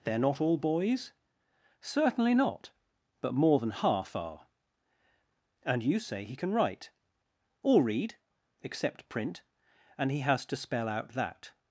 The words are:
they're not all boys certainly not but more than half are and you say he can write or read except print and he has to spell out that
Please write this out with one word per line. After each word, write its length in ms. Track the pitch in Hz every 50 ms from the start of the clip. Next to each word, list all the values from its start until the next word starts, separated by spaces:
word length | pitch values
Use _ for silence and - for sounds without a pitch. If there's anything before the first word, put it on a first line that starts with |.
| _
they're 160 | 117 110 113
not 220 | 123 139 139 -
all 160 | 156 160 170
boys 560 | 151 - 156 156 165 185 220 254 254 - - _ _ _ _ _ _ _ _ _ _ _ _ _ _
certainly 560 | - - - 285 311 269 - - 233 240 247
not 360 | 247 277 - 101 - - - _ _ _ _ _ _ _ _ _ _
but 120 | - 127 127
more 260 | 131 156 160 151 127
than 120 | 117 113
half 440 | 101 - - 185 117 95 92 - -
are 320 | 104 82 80 78 - - _ _ _ _ _ _ _ _ _ _ _ _ _ _ _ _ _ _ _ _ _ _ _ _
and 200 | - 123 120 110
you 160 | 131 180 220
say 240 | - - 113 98 101
he 120 | 101 131
can 180 | - 170 185 208
write 360 | 233 185 107 92 _ - - _ _ _ _ _ _ _ _ _ _ _ _ _ _ -
or 200 | 277 262 190 127
read 320 | 110 107 120 196 226 - _ _ _ _ _ _ _ _ _ -
except 460 | 131 - - - 139 - - - _
print 340 | - 120 107 107 - - _ _ _ _ _ _ _ _ _ _ _
and 140 | - 139 135
he 80 | 139 147
has 260 | 131 143 135 120 -
to 80 | - -
spell 320 | - - _ - 117 113
out 220 | 110 107 110 - -
that 420 | 113 131 113 87 - _ - - _ _ _ _